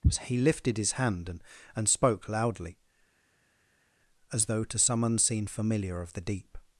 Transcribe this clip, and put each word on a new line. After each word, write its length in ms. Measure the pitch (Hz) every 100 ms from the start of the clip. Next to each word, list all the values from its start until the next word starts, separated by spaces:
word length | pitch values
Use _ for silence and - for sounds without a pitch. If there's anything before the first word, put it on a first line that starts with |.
| - -
He 180 | - 123
lifted 380 | 135 - 131 110
his 160 | 101
hand 360 | - 127 90 85
and 140 | 87 - - -
and 120 | - 107
spoke 400 | - 131 104 -
loudly, 520 | 107 117 98 85 - _ _ _ _ _ _ _ _ _ _ _ _ _ _ _
as 140 | 120 -
though 180 | 110
to 160 | 110 113
some 240 | - 117
unseen 420 | 117 113 - 110
familiar 560 | 104 - 110 110 95 87
of 140 | 87
the 80 | -
deep. 340 | 87 98 - - -